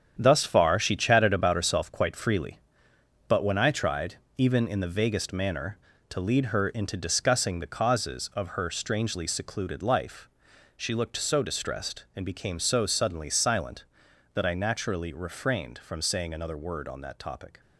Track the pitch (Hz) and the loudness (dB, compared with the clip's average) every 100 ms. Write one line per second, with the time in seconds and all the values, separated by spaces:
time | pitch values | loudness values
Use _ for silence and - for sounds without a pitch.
0 | _ - 113 147 - 107 82 90 - - | _ 4 6 6 6 6 6 4 2 0
1 | - 113 107 92 90 87 - 90 - - | 6 6 6 4 2 2 2 0 -2 -2
2 | 85 - - 101 67 - _ _ _ _ | -2 0 0 0 -2 -10 _ _ _ _
3 | _ _ _ 104 101 98 135 - 85 73 | _ _ _ 2 4 4 2 2 0 0
4 | 87 - _ - 127 123 113 98 90 90 | -4 -10 _ 0 2 4 2 -2 -2 0
5 | 113 101 - 92 95 76 82 101 _ _ | 0 0 -2 -2 -2 -2 -6 -8 _ _
6 | _ - 92 131 127 107 98 117 98 92 | _ -4 2 2 2 0 0 -2 -4 -4
7 | 80 - - 123 110 87 76 - 117 123 | -2 0 2 2 0 -4 -6 -2 2 2
8 | 82 62 - - 98 - 87 - - 110 | -2 -8 -8 -6 -6 -4 -4 -6 -4 -2
9 | 113 90 82 - - - 92 69 98 123 | -2 -2 -4 -6 -6 -6 -6 -4 0 0
10 | 64 - - _ _ - - _ - 113 | -2 -14 -20 _ _ -20 -20 _ -4 -2
11 | 113 - - 147 120 - - 57 - - | -2 -4 0 0 0 -4 -4 -6 -8 -10
12 | - - 92 92 104 85 - 123 101 - | -12 -6 -6 -4 -6 -2 0 2 2 0
13 | 113 85 76 - 123 110 64 - - _ | 0 -2 -2 0 2 0 -2 -12 -18 _
14 | - _ _ - 90 87 104 113 - 90 | -20 _ _ -2 0 0 0 0 -2 -2
15 | 85 73 87 - 135 120 64 60 - 82 | -4 -6 -8 -4 -2 -2 -4 -14 -10 -4
16 | - 95 85 80 82 76 82 80 65 65 | -2 -2 -2 -6 -6 -6 -6 -6 -6 -10
17 | 69 - 76 65 - - _ | -12 -10 -10 -10 -14 -20 _